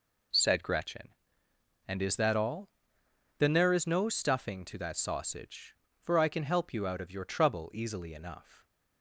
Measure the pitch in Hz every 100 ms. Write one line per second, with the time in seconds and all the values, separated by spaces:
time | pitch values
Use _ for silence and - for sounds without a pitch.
0 | _ _ _ - - 92 - 82 - -
1 | - _ _ _ _ _ _ _ - 98
2 | 95 - 110 107 110 160 202 _ _ _
3 | _ _ _ _ 147 160 180 180 165 170
4 | 220 - - 131 - 95 90 90 85 80
5 | - 76 - 67 - - - _ _ _
6 | - 170 156 165 139 180 - 113 95 92
7 | 87 95 92 - 156 98 80 110 113 101
8 | 85 78 87 - - - _ _ _ _